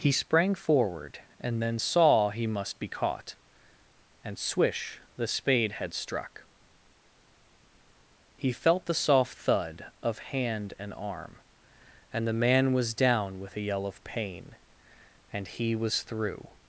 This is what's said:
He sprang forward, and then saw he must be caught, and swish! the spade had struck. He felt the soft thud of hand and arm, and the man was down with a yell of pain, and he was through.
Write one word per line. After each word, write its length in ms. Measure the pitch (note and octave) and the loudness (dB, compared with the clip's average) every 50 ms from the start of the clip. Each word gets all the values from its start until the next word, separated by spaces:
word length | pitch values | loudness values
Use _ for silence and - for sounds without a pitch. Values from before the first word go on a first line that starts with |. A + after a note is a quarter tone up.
He 100 | - C#3+ | 2 2
sprang 440 | C3 - - _ - D#3+ F3+ G3 G3 | 2 2 0 _ 4 4 4 4 0
forward, 640 | - - - D#3 C3+ A#2 F#2+ F2 D#2+ D2 C#2+ - - - _ _ _ | 0 2 4 4 4 4 2 -2 -6 -10 -12 -14 -18 -20 _ _ _
and 220 | - B2 A#2 A2+ | -4 -2 -2 0
then 160 | A#2 A#2 A#2 | 0 0 0
saw 540 | A2+ - - - F3 E3+ D3+ B2+ A2 G#2 G#2 | -2 -4 2 4 6 6 8 8 6 4 2
he 180 | G2+ A2+ A#2 | 0 -2 -2
must 320 | A2 G#2+ G#2 G2 - - _ | -2 -2 -2 -4 -6 -8 _
be 80 | A2+ | -8
caught, 460 | G2 - - B2 G2+ B1+ G#1 - - - _ _ _ _ _ _ - _ _ _ _ _ _ _ _ _ _ - | -8 -4 -2 -2 -2 -2 -4 -10 -16 -18 _ _ _ _ _ _ -20 _ _ _ _ _ _ _ _ _ _ -10
and 140 | A2+ G2 | -10 -8
swish! 640 | - - - - F3+ E3 A2 - - - - - - - _ _ | -6 -6 -4 2 2 2 2 2 -4 -8 -10 -12 -16 -20 _ _
the 100 | - A#2+ | -6 -4
spade 460 | - - - _ C#3 C3 A#2+ A2+ G#2 G#2 | -4 -4 -4 _ 2 2 2 2 0 -2
had 200 | - G2+ F2 - | -4 -6 -6 -6
struck. 460 | - - - - D#2+ - - _ - - _ _ _ _ _ _ _ _ _ _ _ _ _ _ _ _ _ _ _ _ _ _ _ _ _ _ _ _ _ _ _ _ _ _ _ _ _ _ | -10 -8 -6 -6 -6 -6 -8 _ -20 -20 _ _ _ _ _ _ _ _ _ _ _ _ _ _ _ _ _ _ _ _ _ _ _ _ _ _ _ _ _ _ _ _ _ _ _ _ _ _
He 200 | - - C3 A#2+ | -4 -4 -4 -4
felt 320 | - - E3 F3 F#3 - | 2 2 2 2 2 0
the 80 | - E3 | -4 -4
soft 440 | - - - C#3+ C3 B2+ - - | -2 2 4 4 4 4 2 -4
thud 460 | - - - A#2 G2 F2 E2 D#2+ E2+ - - _ _ | -4 2 2 2 2 2 -4 -8 -12 -16 -18 _ _
of 280 | - A#2+ A2 - - - | -4 -4 -4 -4 -10 -6
hand 400 | - C3+ B2+ A#2+ A2+ G#2+ G#2 G2 - - | -4 -2 -2 -2 -2 -4 -6 -8 -8 -10
and 140 | G2+ G#2 - | -10 -10 -8
arm, 380 | - G2+ G#2 F#2 E2 E2 - - - _ _ _ _ _ _ _ - - - - - _ _ - | -8 -8 -8 -8 -8 -10 -14 -16 -20 _ _ _ _ _ _ _ -20 -20 -20 -20 -20 _ _ -4
and 120 | A2+ A2+ | -2 0
the 60 | A2+ | 2
man 400 | A2+ A2+ A#2 A#2+ B2+ C3 C3+ C3+ | 2 2 4 4 6 4 4 4
was 220 | B2+ B2+ B2 A2+ A2 | 2 2 0 -2 0
down 460 | - C3 B2+ B2 A2+ G2+ G2 F#2+ F#2 | 2 4 4 4 2 0 -4 -6 -10
with 180 | G2 F#2+ - | -10 -8 -6
a 100 | G#2+ G#2 | -6 -2
yell 180 | G2+ G2+ G2 G2 | -2 -2 -2 -2
of 160 | G2+ - - _ | -4 -6 -8 _
pain, 460 | - - A#2+ G#2+ G2 F2+ E2+ F2+ - - - _ _ _ _ _ - - - - - _ _ _ _ - | -8 -6 -6 -4 -6 -8 -10 -14 -16 -20 -20 _ _ _ _ _ -20 -20 -20 -20 -20 _ _ _ _ -8
and 120 | G#2 G2 | -6 -6
he 300 | - - - A#2 A2+ A2+ | -6 -4 -2 0 0 0
was 240 | A2 A2+ A2 - - | 0 0 -2 -2 -4
through. 480 | - - A#2 A2 A2 G2+ E2+ - - - - - _ | -6 -6 -6 -4 -4 -4 -4 -8 -14 -18 -20 -20 _